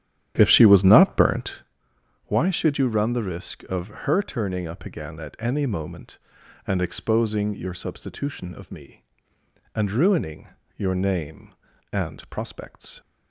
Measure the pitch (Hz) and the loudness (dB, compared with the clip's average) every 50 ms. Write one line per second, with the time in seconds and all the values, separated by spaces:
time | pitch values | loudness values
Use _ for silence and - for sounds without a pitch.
0 | _ _ _ _ _ _ _ - 107 - - - 117 101 101 92 98 95 104 135 | _ _ _ _ _ _ _ 4 4 6 8 8 8 8 8 8 8 8 8 8
1 | 190 - - - 87 - - - - - - - _ _ _ _ _ _ _ _ | 6 6 4 2 2 4 2 -2 -6 -8 -14 -14 _ _ _ _ _ _ _ _
2 | _ _ _ _ _ _ 101 113 147 190 180 - - 156 143 - 135 123 107 104 | _ _ _ _ _ _ 0 0 0 0 -2 0 0 0 0 0 -2 0 0 0
3 | 107 117 120 123 107 95 85 87 - - - _ - - 95 90 87 - - - | 0 0 -2 -2 -4 -4 -6 -6 -8 -12 -16 _ -6 -4 -4 -4 -4 -6 -12 -8
4 | - - 156 196 196 - - 127 107 95 92 92 90 80 85 - - 95 - - | -2 0 0 0 -2 -4 -4 -4 -2 -2 -2 -2 -4 -6 -8 -8 -10 -10 -8 -8
5 | 76 76 80 78 78 73 - - 110 117 135 151 147 127 98 82 78 82 - - | -10 -10 -8 -10 -10 -12 -10 -6 -4 -2 -2 0 -2 -2 -2 -4 -4 -6 -8 -12
6 | - - - _ _ _ _ - - - - - _ - 98 90 90 90 - - | -14 -16 -20 _ _ _ _ -20 -20 -20 -20 -14 _ -2 0 0 0 -2 -4 -6
7 | _ - 110 113 117 107 107 107 104 104 104 104 98 92 87 - - 98 90 - | _ 2 2 2 2 0 0 -2 -2 -2 -4 -4 -6 -6 -6 -6 -6 -8 -8 -8
8 | - 98 - - 139 143 - - - 90 - - 98 _ 92 78 71 - - _ | -12 -12 -8 -6 -6 -6 -6 -8 -10 -10 -10 -12 -12 _ -12 -12 -12 -16 -20 _
9 | _ _ _ _ _ _ _ _ _ _ _ _ _ _ _ 113 107 95 101 117 | _ _ _ _ _ _ _ _ _ _ _ _ _ _ _ -2 -2 0 0 2
10 | 160 202 202 151 95 78 78 78 - - - _ _ _ _ - 104 92 92 92 | 2 2 2 2 0 -4 -8 -12 -16 -20 -20 _ _ _ _ -4 -2 0 0 2
11 | 95 98 95 87 76 73 80 78 - - _ _ _ _ _ _ _ _ - 101 | 2 2 0 0 -2 -6 -10 -16 -20 -20 _ _ _ _ _ _ _ _ -4 -4
12 | 87 80 92 - - - - 110 113 - - - - - - _ - - - - | -4 -4 -6 -14 -16 -10 -8 -6 -6 -6 -8 -12 -14 -14 -16 _ -14 -14 -14 -16
13 | _ _ _ _ _ _ | _ _ _ _ _ _